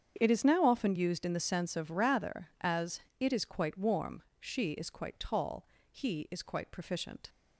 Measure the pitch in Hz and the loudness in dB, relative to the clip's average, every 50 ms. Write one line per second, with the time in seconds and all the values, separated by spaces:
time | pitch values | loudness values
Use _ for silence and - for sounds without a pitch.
0 | _ _ _ - 226 220 233 214 - 277 320 370 349 247 240 233 - 196 190 175 | _ _ _ 2 4 4 4 6 6 4 6 8 6 6 6 6 2 0 2 2
1 | 180 175 175 - - 175 175 170 - - 190 180 175 170 - 165 160 156 160 185 | 2 0 0 0 -2 -2 -2 -2 0 0 0 0 0 -2 -2 -4 -4 -2 0 2
2 | 220 262 277 220 175 - - - 170 - _ _ - 180 170 170 170 175 - - | 2 4 2 2 0 -4 -6 -8 -12 -14 _ _ -2 0 0 0 -2 -4 -6 -12
3 | - _ _ _ 254 262 262 214 - - - - 165 151 - 190 190 226 208 160 | -14 _ _ _ 0 0 2 0 -2 -4 -2 -2 -2 -2 0 0 0 2 2 2
4 | - - - - - _ _ _ - - - - 226 160 147 - 165 - - - | 0 -4 -8 -12 -16 _ _ _ -12 -6 -2 -2 -2 -2 -2 -4 -8 -10 -8 -8
5 | - - - _ - - 233 196 147 - - - - _ _ _ _ _ _ - | -10 -10 -8 _ -6 -2 0 0 0 -2 -4 -8 -12 _ _ _ _ _ _ -4
6 | - 254 180 151 - - - 175 - - - 156 165 _ - - 165 - 185 165 | -4 -2 -2 -2 -6 -8 -10 -10 -8 -6 -6 -6 -6 _ -12 -14 -6 -6 -4 -4
7 | - - - - - - _ _ _ _ _ | -4 -8 -10 -14 -16 -20 _ _ _ _ _